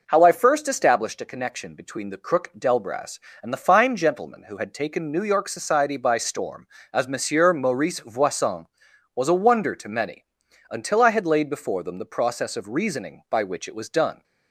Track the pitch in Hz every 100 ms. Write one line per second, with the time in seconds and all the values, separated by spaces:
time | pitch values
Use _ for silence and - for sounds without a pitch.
0 | - 156 175 170 247 302 277 - 151 120
1 | 107 - 117 127 123 - 90 78 - 110
2 | 101 95 - 175 - 104 131 123 92 67
3 | - - - - 113 131 - 190 254 220
4 | 160 135 78 - 95 101 101 - 151 170
5 | 156 156 208 202 196 - - 156 143 139
6 | 123 117 - - 87 67 - - - 120
7 | 127 131 - 151 175 165 127 127 156 170
8 | 120 113 143 - 123 87 82 _ _ _
9 | _ - 135 180 220 233 147 - 107 113
10 | 98 - _ _ _ _ _ 113 - 214
11 | 240 220 170 156 147 139 - 95 85 90
12 | - - 120 - 117 120 98 131 214 135
13 | 90 73 _ 117 98 87 - 90 107 160
14 | 135 - _ _ _